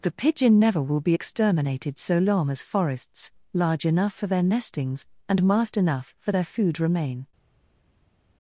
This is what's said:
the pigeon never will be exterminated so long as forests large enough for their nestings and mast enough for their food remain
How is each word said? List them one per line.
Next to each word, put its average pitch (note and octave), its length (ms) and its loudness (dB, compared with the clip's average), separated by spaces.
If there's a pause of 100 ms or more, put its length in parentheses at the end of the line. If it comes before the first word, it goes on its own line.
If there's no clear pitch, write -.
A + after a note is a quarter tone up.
the - 80 -2
pigeon B3 460 4
never G#3+ 240 4
will D3 200 -2
be E3 120 2
exterminated D3+ 880 0
so F3 200 0
long F#3 300 0
as C#3 120 -4
forests - 720 -4 (200)
large E3 320 0
enough F3+ 280 0
for - 140 -8
their F3+ 160 0
nestings D3+ 640 -4 (200)
and G3 160 0
mast G#3+ 340 2
enough D#3 440 0
for - 100 -4
their F#3 160 0
food F3+ 340 -2
remain D#3+ 480 -2 (1200)